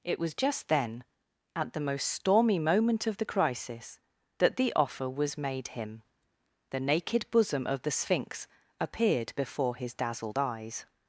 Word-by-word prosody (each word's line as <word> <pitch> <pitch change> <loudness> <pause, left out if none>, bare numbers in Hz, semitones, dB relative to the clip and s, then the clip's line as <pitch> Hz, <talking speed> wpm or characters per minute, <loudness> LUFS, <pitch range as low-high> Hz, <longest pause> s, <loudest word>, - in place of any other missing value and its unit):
It 175 - -2
was 165 -2 -2
just 275 - 0
then, 125 -6 +1 0.5
at - - -3
the - - -4
most 140 -2 -1
stormy 210 0 +4
moment 220 +8 +3
of 215 -3 0
the 220 - -1
crisis, 125 - -2 0.4
that - - +5
the 255 -1 +2
offer 135 -3 +1
was 145 +3 -2
made 135 -3 -4
him, 110 -1 -8 0.7
the 135 - -2
naked 165 - +1
bosom 195 - +3
of 135 -2 -2
the 150 - -1
Sphinx - - -1 0.3
appeared 205 - +1
before 130 -2 -1
his 125 -1 -7
dazzled 115 +1 -3
eyes. 115 -5 -3
140 Hz, 155 wpm, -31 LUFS, 125-195 Hz, 0.7 s, that